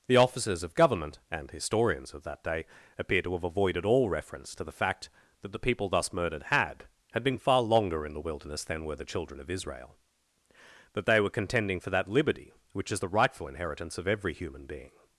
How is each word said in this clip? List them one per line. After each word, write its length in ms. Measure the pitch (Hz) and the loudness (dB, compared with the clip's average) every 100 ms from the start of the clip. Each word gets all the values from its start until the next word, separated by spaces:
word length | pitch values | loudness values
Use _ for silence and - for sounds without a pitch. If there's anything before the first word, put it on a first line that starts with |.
| - | 6
The 100 | 123 | 6
officers 460 | 127 - 113 87 | 6 4 -2 -2
of 100 | 85 | -2
Government, 460 | - 165 101 76 - _ | 4 4 4 -4 -8 _
and 220 | 82 69 | -8 -8
historians 600 | 78 - 107 113 69 67 | -8 -2 2 2 0 -6
of 100 | 73 | -12
that 200 | 80 71 | -12 -8
day, 220 | 87 80 - - - - | -4 -4 -6 -18 -18 -12
appear 240 | - 95 | 0 0
to 120 | 87 | 0
have 100 | 90 | -4
avoided 420 | 87 85 98 85 | -2 2 2 2
all 240 | 98 127 113 | 2 4 4
reference 460 | 78 - 69 - | -2 -4 -14 -14
to 80 | - | -12
the 80 | 78 | -12
fact, 380 | - 95 - - _ _ _ | -2 -2 -2 -10 _ _ _
that 100 | 104 | -12
the 80 | 104 | -4
people 300 | 123 120 101 | -2 -2 0
thus 240 | 90 - | 0 0
murdered 300 | 92 85 76 | -2 -2 -4
had 420 | - 143 107 - - _ _ | 0 0 0 -6 -20 _ _
had 100 | 117 | -2
been 160 | 127 123 | -2 0
far 220 | - 127 | 2 4
longer 440 | 113 113 98 80 | 6 4 4 -2
in 80 | 76 | -4
the 80 | 76 | -6
wilderness 420 | 78 73 73 73 | -6 -6 -8 -10
than 220 | - 82 | -6 -6
were 100 | 78 | -4
the 100 | 71 | -6
children 340 | 71 98 78 69 | -6 -6 -6 -10
of 100 | 69 | -8
Israel; 500 | 92 76 64 62 - _ _ _ _ _ - - - _ | -6 -6 -10 -16 -20 _ _ _ _ _ -20 -20 -20 _
that 120 | - | -2
they 140 | 101 110 | 4 6
were 100 | 101 | 6
contending 500 | - 98 120 101 90 | 2 0 0 2 -2
for 120 | - | 2
that 180 | 92 92 | 0 4
Liberty 420 | 117 143 - - _ _ | 2 2 0 -8 _ _
which 180 | 98 - | -6 -4
is 100 | 101 | -4
the 100 | 95 | 0
rightful 380 | 104 127 - 80 | 2 2 2 -10
inheritance 500 | 67 87 73 82 - | -6 -6 -6 -8 -4
of 100 | 90 | -2
every 240 | 107 98 | 0 -2
human 340 | 73 85 69 69 | -4 -10 -10 -12
being. 260 | 71 67 _ _ | -12 -14 _ _